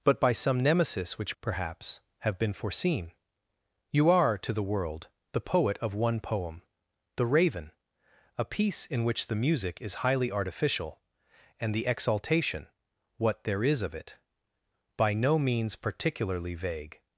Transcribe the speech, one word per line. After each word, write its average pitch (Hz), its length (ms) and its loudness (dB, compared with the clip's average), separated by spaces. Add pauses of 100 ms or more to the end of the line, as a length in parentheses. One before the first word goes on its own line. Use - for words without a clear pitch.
But 139 160 4
by 127 120 4
some 127 280 2
Nemesis 143 600 2
which - 220 -6
perhaps, 87 600 -4 (180)
have 101 180 -2
been 107 160 0
foreseen, 104 600 -2 (800)
you 147 180 4
are, 151 280 4
to - 160 -4
the 104 140 -2
world, 85 420 -4 (240)
the 123 80 0
poet 123 400 0
of 104 140 -4
one 117 260 0
poem 85 400 -4 (540)
'The 123 100 0
Raven:' 117 460 0 (680)
a 117 80 -2
piece - 400 0
in 117 200 -2
which 117 200 0
the 113 100 -2
music 110 460 0
is 107 240 -4
highly 127 260 2
artificial, 95 680 -4 (580)
and 110 140 -2
the 113 140 0
'exaltation' 117 800 0 (480)
(what 110 280 0
there 104 180 -2
is 139 180 2
of 80 140 -4
it) - 240 -14 (800)
by 107 180 2
no 135 240 2
means 120 360 0
particularly 92 800 -2
'vague.' 82 480 -6 (160)